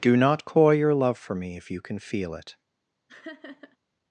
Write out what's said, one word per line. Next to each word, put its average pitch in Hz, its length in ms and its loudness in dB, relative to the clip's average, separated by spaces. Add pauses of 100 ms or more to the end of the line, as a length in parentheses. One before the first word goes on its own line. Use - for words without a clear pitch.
Do 123 160 4
not 143 280 2
coy 156 260 4
your 151 240 2
love 127 200 0
for - 200 -10
me 90 220 -10
if - 120 -20
you 92 100 -8
can 101 200 -10
feel 92 340 -8
it. - 220 -16 (1600)